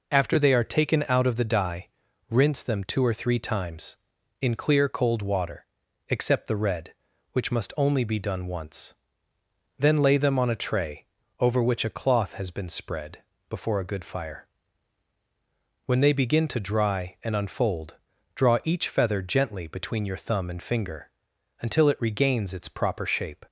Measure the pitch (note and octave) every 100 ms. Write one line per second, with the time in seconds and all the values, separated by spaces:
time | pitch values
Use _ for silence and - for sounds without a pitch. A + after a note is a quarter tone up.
0 | _ C#3+ C3+ D#3 C#3 B2+ A#2 - D3+ D3+
1 | D3+ B2+ B2+ A2+ A2+ A2 F#2 F2 - _
2 | _ _ _ A#2 D3 C#3+ - G2+ G2 -
3 | B2+ A2 B2 A#2+ - G#2+ F2+ D#2+ - -
4 | _ _ _ _ B2 A#2 - C#3+ C#3+ -
5 | B2 A#2 G2+ G2 F2 D2 _ _ _ _
6 | _ B2 - C#3+ - G#2+ G#2 F2 E2 -
7 | _ _ _ C3 - A#2+ - - C#3+ C#3+
8 | A2+ G#2+ G2+ F#2 F2+ F2 D2+ - - -
9 | _ _ _ _ _ _ _ _ C#3+ D#3
10 | C#3 C#3+ C#3 C3+ B2 A2+ - G#2+ D#2+ D2
11 | _ _ _ _ B2 B2 A#2 A#2+ A2+ -
12 | C3+ B2 G2 - F#2+ - F2+ - - E2
13 | D2+ - _ _ _ - - G2+ F2+ G2
14 | - F2+ D#2+ D2 _ _ _ _ _ _
15 | _ _ _ _ _ _ _ _ - B2+
16 | D3 C3+ B2 D3+ D#3+ A#2+ F#2+ G#2+ G#2 F#2+
17 | F2+ - A2+ G#2+ G2+ - A#2 E2+ D#2 -
18 | _ _ _ - B2+ A#2 D#3+ F3 - -
19 | A#2 G2+ F#2 D#3+ C3 G2+ E2 F2+ - A2+
20 | G#2 F#2+ - G#2 F2+ F2+ - A#2+ F#2 D#2
21 | - _ _ _ _ _ A2+ - D3 -
22 | A2+ G#2+ C3+ B2 F#2+ F2+ - - G2+ -
23 | G2 - F2 D2+ -